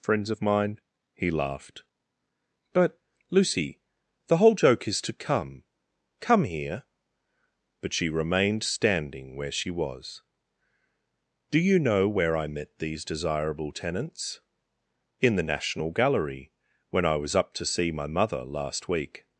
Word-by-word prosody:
"Friends 110 Hz, 0 st, 0 dB
of 110 Hz, -1 st, -3 dB
mine?" 105 Hz, +1 st, +1 dB, 0.4 s
he 90 Hz, -, -1 dB
laughed. 70 Hz, -4 st, -5 dB, 0.9 s
"But, 170 Hz, -2 st, +3 dB, 0.3 s
Lucy, 175 Hz, -, +2 dB, 0.5 s
the 165 Hz, -, +5 dB
whole 225 Hz, +4 st, +8 dB
joke 125 Hz, -, +5 dB
is 100 Hz, -4 st, 0 dB
to -, -, -6 dB
come! 65 Hz, -1 st, -3 dB, 0.6 s
Come -, -, +5 dB
here." 75 Hz, -3 st, -6 dB, 1.0 s
But -, -, -5 dB
she 85 Hz, -2 st, +1 dB
remained 95 Hz, +7 st, +1 dB
standing 70 Hz, -, 0 dB
where 70 Hz, 0 st, -6 dB
she -, -, -2 dB
was. 65 Hz, -7 st, -7 dB, 1.3 s
"Do 150 Hz, -, +4 dB
you 190 Hz, +3 st, +5 dB
know 105 Hz, -, +3 dB
where 80 Hz, -6 st, +2 dB
I 80 Hz, -1 st, -2 dB
met 75 Hz, 0 st, -10 dB
these 80 Hz, 0 st, -6 dB
desirable 75 Hz, -2 st, -3 dB
tenants? -, -, -6 dB, 0.8 s
In 120 Hz, -5 st, +5 dB
the 90 Hz, -, +2 dB
National 80 Hz, +1 st, -2 dB
Gallery, 65 Hz, -4 st, 0 dB, 0.4 s
when 90 Hz, -2 st, +2 dB
I 80 Hz, -1 st, +3 dB
was 75 Hz, -1 st, -3 dB
up -, -, +2 dB
to -, -, -5 dB
see 85 Hz, -1 st, +1 dB
my 75 Hz, -3 st, -5 dB
mother 75 Hz, -4 st, -1 dB
last 70 Hz, +1 st, -6 dB
week." -, -, -4 dB
80 Hz, 140 wpm, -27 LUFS, 75-105 Hz, 1.3 s, whole